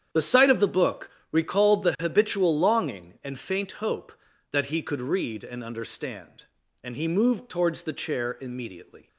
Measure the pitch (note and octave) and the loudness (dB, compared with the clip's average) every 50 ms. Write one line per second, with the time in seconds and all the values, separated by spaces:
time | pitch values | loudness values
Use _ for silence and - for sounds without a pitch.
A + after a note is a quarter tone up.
0 | _ _ _ D#3+ D3+ - - B3+ C4+ C#4 B3+ F#3 G3+ E3+ C#3 F3+ F3+ B2 G2+ - | _ _ _ 2 4 6 6 6 8 6 6 4 4 2 2 2 2 2 0 -4
1 | - - _ _ _ _ - E3 D#3+ - - G3 G#3 G#3 G#3 F3+ E3+ F3+ D3+ - | -14 -18 _ _ _ _ 0 0 0 2 2 4 6 6 4 4 2 0 0 0
2 | E3+ E3 D3+ G3 G#3+ - - G3+ F#3 E3+ D#3 D3+ E3 G3+ A3+ A3+ F#3+ C#3+ G#2 F#2 | -4 2 2 2 2 2 0 2 2 2 2 4 4 4 4 2 0 -2 -6 -8
3 | E2+ E2+ F2+ _ - C#3 C#3 B2+ - - F#3 G3 G3+ F#3 - - A3 A3 D3 - | -12 -16 -20 _ -10 -10 -10 -10 -6 -4 -4 -4 -4 -6 -8 -4 -2 -2 -2 -4
4 | - - - _ _ _ _ _ _ _ - C#3+ C3 A#2 D3+ E3 D3+ - D3+ C3 | -6 -16 -20 _ _ _ _ _ _ _ -4 -4 -2 0 -4 -4 -2 -4 -4 -4
5 | B2 C3 F3 G3 D#3+ B2 A2 G#2 - A#2+ B2 B2 A#2+ A#2 A#2+ A#2 A2 - - - | -2 -2 -2 -2 -2 -4 -6 -8 -10 -10 -10 -8 -8 -8 -6 -6 -6 -6 -6 -6
6 | - C3 A2+ G2 E2+ - _ - - _ _ _ _ _ _ _ - B2+ A#2+ B2+ | -8 -8 -8 -10 -14 -18 _ -20 -20 _ _ _ _ _ _ _ -12 -10 -6 -4
7 | D#3+ D#3+ E3+ F#3+ A#3 B3 B3 F#3+ - _ - E3+ F3 E3+ D#3+ C#3 - D#3+ C#3+ - | -2 0 0 2 2 2 0 -2 -6 _ -2 0 0 0 0 -2 -6 -6 -6 -6
8 | - - D3 B2 A#2+ B2 B2 - C3+ B2+ B2 B2+ B2 G#2+ F#2 E2+ F2 _ - E2 | -4 -2 -2 -2 -2 -4 -6 -8 -10 -8 -8 -8 -8 -10 -10 -14 -18 _ -20 -20
9 | - _ _ | -20 _ _